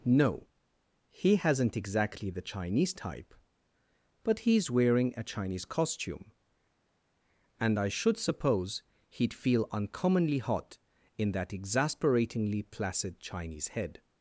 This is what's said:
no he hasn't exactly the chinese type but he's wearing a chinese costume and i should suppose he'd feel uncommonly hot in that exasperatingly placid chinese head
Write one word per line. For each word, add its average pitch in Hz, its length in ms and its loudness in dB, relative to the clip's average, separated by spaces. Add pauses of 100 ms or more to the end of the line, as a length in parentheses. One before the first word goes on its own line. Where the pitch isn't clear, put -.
no 123 440 4 (640)
he 196 260 2
hasn't 135 420 2
exactly 104 540 -2
the 90 100 -8
chinese 101 500 -2
type - 440 -12 (880)
but 220 160 2
he's 226 320 2
wearing 123 440 4
a 110 80 -8
chinese 95 400 -4
costume - 680 -4 (1300)
and 110 180 2
i 101 120 0
should 220 280 0
suppose - 680 -2 (240)
he'd - 260 -2
feel 117 380 2
uncommonly 151 680 0
hot - 400 -4 (400)
in 104 140 0
that 92 220 -4
exasperatingly 113 1080 0
placid 95 580 -6
chinese 82 460 -8
head 95 340 -8 (200)